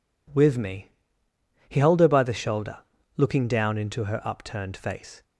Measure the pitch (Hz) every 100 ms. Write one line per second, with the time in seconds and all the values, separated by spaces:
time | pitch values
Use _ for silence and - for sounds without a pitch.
0 | _ _ _ 143 147 123 98 95 - _
1 | _ _ _ _ _ _ _ 143 147 175
2 | 165 139 127 110 113 107 107 - _ _
3 | _ - 139 143 120 117 107 107 107 120
4 | 104 110 107 - - 107 95 95 - -
5 | - - _